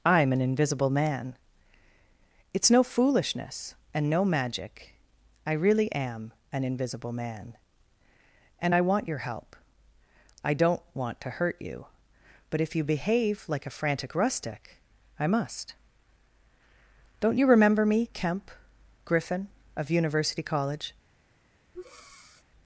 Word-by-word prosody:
"I'm 160 Hz, -6 st, +6 dB
an 130 Hz, -, +1 dB
Invisible 135 Hz, +1 st, +1 dB
Man. 135 Hz, -3 st, -1 dB, 1.2 s
It's 195 Hz, +4 st, +6 dB
no 245 Hz, +1 st, +9 dB
foolishness, 255 Hz, +2 st, 0 dB, 0.2 s
and 150 Hz, -1 st, 0 dB
no 170 Hz, +5 st, +3 dB
magic. 130 Hz, -10 st, -3 dB, 0.5 s
I 155 Hz, -, -2 dB
really 210 Hz, +7 st, +3 dB
am 115 Hz, -5 st, -5 dB, 0.2 s
an 135 Hz, -1 st, -3 dB
Invisible 125 Hz, -2 st, -5 dB
Man. 120 Hz, -1 st, -8 dB, 1.0 s
And 175 Hz, 0 st, +2 dB
I 175 Hz, -, +6 dB
want 190 Hz, 0 st, +1 dB
your 155 Hz, -4 st, -4 dB
help. -, -, -9 dB, 0.9 s
I 150 Hz, -, +2 dB
don't 170 Hz, +3 st, +3 dB
want 125 Hz, -3 st, -5 dB
to 130 Hz, -, -7 dB
hurt 175 Hz, +6 st, -2 dB
you, -, -, -11 dB, 0.6 s
but 155 Hz, -, -2 dB
if 160 Hz, +1 st, -2 dB
you 160 Hz, -, 0 dB
behave 210 Hz, -, 0 dB
like 145 Hz, -2 st, -4 dB
a -, -, -7 dB
frantic 140 Hz, +1 st, -3 dB
rustic, 230 Hz, +10 st, -2 dB, 0.4 s
I -, -, 0 dB
must. -, -, -2 dB, 1.4 s
Don't 225 Hz, +2 st, +2 dB
you 270 Hz, +1 st, +5 dB
remember 215 Hz, -3 st, +7 dB
me, 220 Hz, +2 st, +2 dB
Kemp? 180 Hz, +2 st, -4 dB, 0.5 s
Griffin, 180 Hz, +4 st, -1 dB, 0.3 s
of 155 Hz, 0 st, -5 dB
University 160 Hz, -1 st, +1 dB
College?" 145 Hz, -1 st, -3 dB
155 Hz, 120 wpm, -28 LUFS, 135-195 Hz, 1.4 s, no